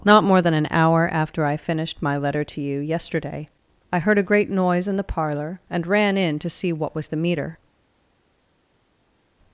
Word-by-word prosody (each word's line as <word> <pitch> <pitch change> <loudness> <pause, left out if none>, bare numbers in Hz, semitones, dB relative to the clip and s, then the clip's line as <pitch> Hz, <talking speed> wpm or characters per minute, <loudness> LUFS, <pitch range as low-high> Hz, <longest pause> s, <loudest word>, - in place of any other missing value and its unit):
Not 210 +1 +8
more 190 -1 +5
than 170 -2 +2
an 150 0 +1
hour 165 +1 +4
after 155 -1 -1
I 145 +1 0
finished 160 0 -4
my 145 0 -1
letter 145 +1 -2
to 150 - -9
you, 140 0 -4
yesterday, 155 -1 -4 0.4
I 180 - +2
heard 210 +5 +3
a 205 - +4
great 205 +1 +2
noise 180 -1 +1
in 195 -1 -2
the 200 - -2
parlor, 155 0 -5
and 175 -1 -3
ran 205 +1 +3
in 165 -6 0
to 170 - -4
see 175 +1 -1
what 155 -1 -6
was 155 -1 -6
the 155 - -5
meter. 165 -1 -3
165 Hz, 190 wpm, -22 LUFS, 150-185 Hz, 0.4 s, Not